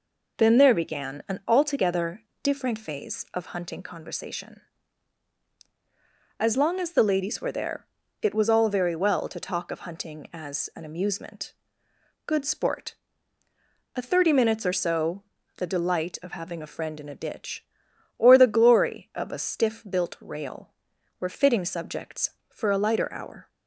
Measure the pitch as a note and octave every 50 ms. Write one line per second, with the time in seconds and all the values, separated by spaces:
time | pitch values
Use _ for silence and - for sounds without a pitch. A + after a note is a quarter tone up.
0 | _ _ _ _ _ _ _ - A3 A3+ A#3 A#3+ C#4 C4+ A3+ E3+ E3 - D3+ C#3+
1 | C#3 C3+ C#3 C#3+ - - F#3+ - _ - A3 C4 D4+ - - C4+ G3+ F3 E3 F3
2 | E3+ E3 F3 A3 _ _ _ _ _ C#4 C#4 C#4 - B3 A3+ A3 - - D3 C#3
3 | - - - - - _ - F3+ F3 - - F3 F3 - E3 E3 F#3+ - F#3 E3
4 | D#3 - - - - D3+ - - - - - - _ _ _ _ _ _ _ _
5 | _ _ _ _ _ _ _ _ _ _ _ _ - _ _ _ _ _ _ _
6 | _ _ _ _ _ _ _ _ G#3+ A3+ G#3 B3+ C#4+ E4 F4+ F#4 F4+ D#4+ - -
7 | A3+ G3+ F#3+ G3 F3+ G3+ - - - D3+ - - - C2+ A1 - _ _ _ _
8 | _ _ _ _ - G#3 - G#3+ G#3 A3 A3 A3+ A3+ G#3+ F#3+ G3 F3+ F3 E3+ D#3+
9 | F#3 G#3 F#3+ D3+ - - - E3+ - - F#3+ F3 F3+ - D#3+ - - F3+ D#3+ -
10 | - G#3 G3+ G#3 - - - E3 D#3 C#3+ C#3+ - - - _ - D#3+ D3+ D#3 E3
11 | F#3+ G#3 F#3 - - - - - - - _ _ _ _ _ _ _ _ _ _
12 | _ _ _ _ _ - D#4 D4+ D4 - - _ - E3+ - - _ - - _
13 | _ _ _ _ _ _ _ _ _ _ _ _ _ _ _ _ _ _ _ -
14 | A#3+ - F4+ F4+ F4 E4 D4+ C4+ A#3+ A3+ A3 A3 - F#3 F3+ - - E3+ E3 E3
15 | D#3 E3 F3+ G3+ _ _ _ _ _ _ _ - F#3 E3+ F#3+ F3 E3+ F3+ F3+ E3
16 | D#3+ E3+ - - - E3 - D3+ E3 F#3+ F3 E3+ D3+ D3+ - - D#3+ D#3 D#3 C#3+
17 | C#3+ D3 C#3+ - D#3+ D3+ - - - - - - _ _ _ _ _ _ _ _
18 | _ _ _ _ A3 B3 B3+ C4 C4 A3 G#3 A#3 A3+ A#3+ A#3+ G#3 E3+ C#3+ - -
19 | - _ _ - - F#3+ - C#3+ - - - - A3+ A3 A3 - _ G3 F3 F#3
20 | F3 E3+ - _ - - D#3 D3+ D3+ B2+ - - - _ _ _ _ _ _ _
21 | _ _ _ _ - F3+ - - - C#4 B3+ G3+ F3 - - E3+ E3+ F3 - -
22 | - _ - - - - _ _ _ _ _ - - G#3 G3+ G3 G3+ G#3+ A3+ G#3
23 | - - - - - - - F3+ - _ _ _ _